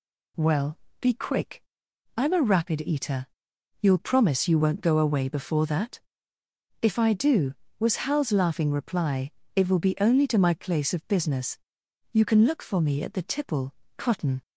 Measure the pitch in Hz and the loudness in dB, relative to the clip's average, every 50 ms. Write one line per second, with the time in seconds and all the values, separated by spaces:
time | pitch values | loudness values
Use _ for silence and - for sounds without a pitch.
0 | _ _ _ _ _ _ _ - 156 160 156 143 139 147 156 _ - - _ _ | _ _ _ _ _ _ _ -2 0 2 2 2 0 -4 -6 _ -20 -20 _ _
1 | - 254 233 _ - - 269 - - _ - - _ _ _ _ _ _ _ _ | -2 -2 -2 _ -4 -4 -4 -4 -4 _ -14 -20 _ _ _ _ _ _ _ _
2 | _ _ _ - 254 302 359 359 285 208 196 175 165 - 160 147 151 - 165 139 | _ _ _ -4 -2 0 0 0 2 2 2 0 2 -2 -4 -4 -2 -4 -4 -4
3 | - - 135 131 127 _ _ _ _ _ _ _ _ _ _ _ - 196 185 175 | -2 -4 -6 -6 -6 _ _ _ _ _ _ _ _ _ _ _ 2 2 2 2
4 | _ - - 262 240 165 131 - - 170 165 156 156 151 151 - - 170 156 156 | _ 0 2 2 4 2 2 0 0 2 2 2 2 0 0 0 0 0 2 2
5 | 156 147 147 139 131 135 - 143 - - 160 151 156 151 151 156 214 - - - | 2 2 0 -2 -2 -4 -6 -6 -6 -2 -2 -2 0 0 -2 -4 -4 -6 -10 -20
6 | _ _ _ _ _ _ _ _ _ _ _ _ _ _ _ _ - 220 - - | _ _ _ _ _ _ _ _ _ _ _ _ _ _ _ _ -2 -2 0 2
7 | 226 226 214 190 - 294 277 196 143 131 139 _ - - _ _ 214 233 - - | 0 0 0 2 2 2 2 2 2 0 -4 _ -20 -20 _ _ -2 -2 -2 -2
8 | - 269 285 302 285 - 208 196 185 170 160 - 156 147 143 143 - - - 180 | -2 -2 0 0 0 0 0 2 2 0 0 0 -2 0 0 -2 -4 -4 -4 -2
9 | 170 151 139 131 131 147 _ - - _ _ 190 190 180 185 170 170 190 - - | -2 0 -2 -4 -4 -8 _ -20 -20 _ _ -2 0 2 0 2 2 0 0 2
10 | 196 226 247 269 285 - - 208 185 175 170 _ - - 175 151 143 - - 165 | 0 2 2 2 2 2 2 2 2 2 0 _ -4 -2 -2 -2 -2 -2 -4 -6
11 | _ _ 202 180 - 156 139 127 127 - - _ _ _ _ _ _ _ _ _ | _ _ -2 -2 0 -2 -2 -2 -4 -8 -10 _ _ _ _ _ _ _ _ _
12 | _ _ - 220 214 - 220 214 220 262 320 - - - 202 180 160 147 143 139 | _ _ 0 0 2 4 4 4 4 4 2 -4 -6 -4 -2 0 0 0 0 -2
13 | - - - 190 170 - - 294 285 - 160 139 131 143 _ - - _ _ - | -4 -4 -6 -6 -6 -4 -6 -6 -4 -4 -4 -4 -4 -6 _ -18 -20 _ _ -6
14 | - 247 214 - - 139 131 131 _ _ _ | -2 -2 -2 0 -2 -4 -4 -4 _ _ _